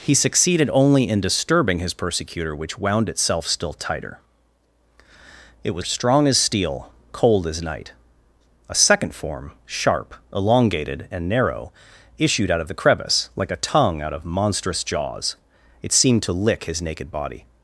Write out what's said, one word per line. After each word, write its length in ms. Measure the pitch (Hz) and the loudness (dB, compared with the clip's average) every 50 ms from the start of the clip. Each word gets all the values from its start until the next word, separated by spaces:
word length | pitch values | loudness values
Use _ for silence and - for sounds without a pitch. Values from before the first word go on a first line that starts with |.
He 140 | - - 143 | 2 2 2
succeeded 520 | - - 131 - - - 185 180 160 151 107 - | 2 2 2 2 2 2 2 2 2 2 2 4
only 340 | 135 135 143 143 139 123 | 4 6 6 6 4 4
in 140 | 92 107 101 | 2 2 0
disturbing 560 | 95 92 - - - - 165 175 143 98 90 | 2 0 -2 -2 0 2 2 2 4 2 0
his 160 | 85 90 85 - | 0 -2 -6 -6
persecutor, 600 | - 92 87 - - - - - 87 82 80 76 | -6 -6 -4 -4 -6 -8 -8 -8 -6 -6 -6 -6
which 240 | 73 80 78 - - | -8 -8 -10 -8 -4
wound 280 | 95 101 101 113 113 | -2 0 0 0 0
itself 380 | 85 76 - - - 95 82 - | -2 -2 -2 -2 0 -2 -2 -2
still 280 | - - - - 78 71 | -4 -4 -4 -4 -8 -8
tighter. 460 | _ - - 80 71 - - - - _ _ _ _ _ _ _ _ _ _ _ _ _ _ _ _ _ _ - - - - - - - - _ _ - | _ -6 -6 -6 -6 -6 -12 -16 -18 _ _ _ _ _ _ _ _ _ _ _ _ _ _ _ _ _ _ -20 -20 -20 -20 -20 -20 -20 -20 _ _ -6
It 80 | - | -6
was 140 | 92 85 | -6 -6
strong 460 | 90 - - - - 120 131 147 147 143 | -6 -6 -6 -2 0 2 4 4 4 4
as 100 | 123 - | 2 2
steel, 540 | - - - 104 90 76 69 62 - - _ _ _ _ | 0 2 0 0 0 0 -4 -6 -10 -14 _ _ _ _
cold 360 | - - - 120 110 98 87 82 | -2 2 4 4 4 4 2 -2
as 120 | 80 85 | -4 -4
night. 320 | 85 80 76 57 - - - _ _ _ _ _ _ _ _ _ _ _ _ _ _ - | -6 -6 -8 -8 -12 -16 -20 _ _ _ _ _ _ _ _ _ _ _ _ _ _ -6
A 60 | - | 0
second 400 | - - - 202 196 - 82 - | 2 4 4 4 4 2 -8 -6
form, 360 | - - 78 73 64 69 - - _ _ | -8 -8 -8 -8 -8 -10 -14 -16 _ _
sharp, 480 | - - - - - 92 65 - _ - - _ _ | -12 -8 0 2 2 2 2 -4 _ -20 -20 _ _
elongated, 760 | - 101 98 104 120 127 123 107 90 78 73 67 69 76 - - | -4 -2 2 4 6 6 6 4 2 0 -4 -6 -8 -8 -8 -10
and 180 | 101 90 85 90 | -8 -6 -4 0
narrow, 440 | 107 131 117 87 60 55 58 - _ _ - - - - - _ _ - | 0 2 2 0 -2 -4 -12 -14 _ _ -20 -20 -20 -20 -20 _ _ -2
issued 320 | 151 151 - - 101 87 | 0 0 2 0 0 0
out 80 | 85 85 | 0 0
of 80 | 80 80 | -2 -6
the 60 | - | -8
crevice, 560 | - - 147 120 - - - - - - - _ | 0 2 2 2 2 0 -2 -2 -2 -2 -4 _
like 160 | - 95 - | -4 -4 -4
a 60 | 90 | -4
tongue 440 | - - - - 156 135 98 82 76 | -6 -6 0 2 2 2 2 0 -2
out 140 | 76 76 69 | -6 -6 -8
of 100 | 73 80 | -8 -8
monstrous 600 | 87 82 95 104 104 95 - - 92 85 - - | -6 -2 0 0 0 0 -2 -4 -4 -4 -4 -4
jaws. 520 | - 92 76 71 65 57 50 - - - _ _ _ _ _ _ _ _ _ | -4 -2 -2 -2 -4 -6 -6 -8 -8 -8 _ _ _ _ _ _ _ _ _
It 100 | - - | -6 0
seemed 300 | - - - 135 120 107 - | 2 4 6 6 4 4 2
to 80 | - | 0
lick 320 | 87 90 101 113 98 - - | -2 0 2 0 0 0 -4
his 160 | - 82 82 | -8 -6 -6
naked 300 | 85 80 80 - 69 73 | -6 -6 -6 -8 -10 -8
body. 360 | 78 76 73 67 58 - - _ _ _ | -8 -8 -6 -8 -10 -14 -18 _ _ _